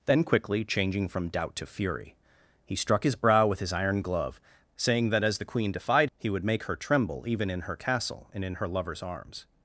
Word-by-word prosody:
Then 160 - +5
quickly 105 -8 +1
changing 100 -1 0
from 90 -1 -4
doubt - - -4
to - - -4
fury, - - -5 0.5
he 95 - -6
struck 105 +1 +2
his 140 -5 +3
brow 110 -1 +6
with 100 -2 -1
his 95 -2 -3
iron 95 +2 +1
glove, 90 -2 -3 0.4
saying 120 -2 +2
that 110 -1 +3
as 105 -2 +3
the 105 - -7
queen 110 -4 -1
defied 130 - +3
he 110 - -3
would 95 -1 -3
make 110 0 0
her - - -3
tremble 140 -7 0
even 110 -4 -1
in 90 -1 -5
her - - -6
castle 125 -3 -2
and 95 -3 -5
in 95 -1 -5
her 95 +1 -4
lover's 85 -2 -4
arms. 90 -2 -10
100 Hz, 220 wpm, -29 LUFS, 95-110 Hz, 0.5 s, brow